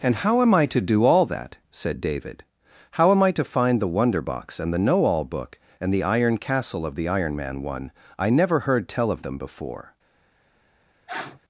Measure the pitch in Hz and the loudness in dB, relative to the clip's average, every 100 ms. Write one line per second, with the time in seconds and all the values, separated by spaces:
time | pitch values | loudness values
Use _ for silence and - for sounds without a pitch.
0 | 131 110 202 240 247 185 147 127 92 107 | 0 0 2 4 4 4 4 0 2 4
1 | 120 175 160 - 62 - _ - 85 67 | 6 6 2 -2 -8 -18 _ -8 -6 -4
2 | 82 71 65 - _ _ _ - _ - | -4 -4 -8 -16 _ _ _ -20 _ 2
3 | 170 196 190 170 139 - 123 120 98 87 | 4 6 4 2 -2 0 2 2 0 2
4 | 123 92 69 62 - - 85 85 107 190 | 2 0 -4 -8 -10 -8 -4 0 2 2
5 | 135 82 67 78 62 - _ _ 95 98 | 2 0 -2 -8 -8 -18 _ _ -2 0
6 | 85 113 120 113 - 131 123 87 80 71 | 0 0 2 0 -2 -4 -4 -6 -6 -4
7 | 82 98 82 73 67 67 69 67 67 _ | -2 -2 -2 -4 -6 -8 -8 -8 -10 _
8 | - - 101 131 180 156 139 127 95 - | -20 -4 0 2 2 0 0 -2 -2 -2
9 | 117 82 73 67 67 - 71 62 - _ | -2 -2 -6 -10 -10 -10 -10 -10 -14 _
10 | _ _ _ _ _ _ _ _ _ _ | _ _ _ _ _ _ _ _ _ _
11 | - - - - | -12 -10 -10 -14